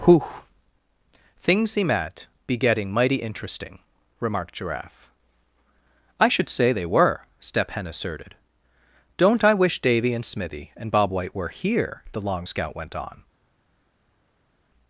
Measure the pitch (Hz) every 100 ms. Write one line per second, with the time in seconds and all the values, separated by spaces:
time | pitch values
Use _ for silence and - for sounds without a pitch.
0 | - 170 - - - _ _ _ _ _
1 | _ _ _ _ - 196 226 - 175 104
2 | 78 - - _ - 120 120 110 98 107
3 | 127 131 113 - 101 - 80 - _ _
4 | _ _ 117 101 87 - 90 69 - _
5 | _ _ _ _ _ _ _ _ _ _
6 | _ _ 247 - 170 - 123 110 85 107
7 | 170 76 - _ - - 98 - 90 -
8 | 92 76 - - _ _ _ _ _ _
9 | _ - 180 233 214 208 180 - 131 117
10 | 123 117 - - 87 73 80 - 117 107
11 | 101 92 90 101 85 - 185 226 113 -
12 | - 110 101 90 85 - 78 - 80 82
13 | 69 - _ _ _ _ _ _ _ _
14 | _ _ _ _ _ _ _ _